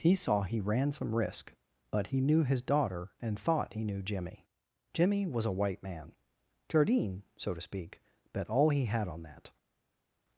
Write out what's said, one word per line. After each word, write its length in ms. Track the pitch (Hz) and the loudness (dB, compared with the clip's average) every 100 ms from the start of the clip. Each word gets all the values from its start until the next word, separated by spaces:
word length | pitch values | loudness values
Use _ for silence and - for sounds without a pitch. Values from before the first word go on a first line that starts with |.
He 140 | 165 | 6
saw 260 | 185 - 104 | 4 4 2
he 180 | 92 113 | 2 0
ran 320 | 98 113 143 | 2 2 0
some 220 | 143 123 | -2 -2
risk, 400 | 113 101 - - - _ _ _ | 0 0 -2 -8 -18 _ _ _
but 160 | 107 98 | -2 0
he 140 | 131 | 0
knew 220 | 135 160 | 4 2
his 200 | 131 131 | 2 0
daughter 480 | 123 143 113 87 90 _ | 2 0 0 -4 -8 _
and 160 | 117 104 | -6 -2
thought 380 | - 160 - | 0 0 0
he 80 | 110 | -4
knew 180 | 110 98 | -4 -2
Jimmy. 460 | 95 101 85 - _ _ _ _ _ | -2 -4 -4 -10 _ _ _ _ _
Jimmy 320 | - 185 202 190 | 0 2 2 -2
was 180 | 120 | -2
a 80 | 110 | -2
white 300 | 95 101 90 | 0 -2 -2
man; 320 | 95 85 73 _ _ _ _ _ _ | -8 -10 -12 _ _ _ _ _ _
Jardine, 540 | 156 151 247 110 95 - - | 2 4 2 0 -4 -10 -8
so 160 | - | -6
to 80 | 87 | -6
speak, 400 | - 98 85 - _ _ _ | -6 -6 -8 -14 _ _ _
bet 160 | 101 101 | -8 -2
all 200 | 113 156 | 2 2
he 160 | 143 | 2
had 220 | 120 113 95 | 0 -2 -2
on 140 | 80 | -6
that. 300 | 78 76 - _ _ _ _ _ _ _ _ | -12 -16 -20 _ _ _ _ _ _ _ _